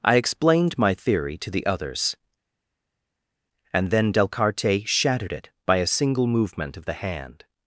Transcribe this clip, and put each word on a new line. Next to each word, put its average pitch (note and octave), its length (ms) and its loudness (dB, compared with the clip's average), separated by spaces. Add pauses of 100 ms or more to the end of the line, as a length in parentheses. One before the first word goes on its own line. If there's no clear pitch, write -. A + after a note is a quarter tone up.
I A#2 120 4
explained D#3+ 640 2
my G2 160 4
theory D#2 420 -2
to - 140 -10
the F#2 160 -2
others, D#2 500 -4 (1500)
and F#2 200 0
then A2 200 2
Delcarte G#2 760 0
shattered B2 440 -2
it - 200 -10 (160)
by F#2 100 4
a F2+ 100 0
single C3+ 380 0
movement G#2 500 -2
of D#2+ 120 -12
the E2 100 -6
hand. C#2+ 480 -10 (220)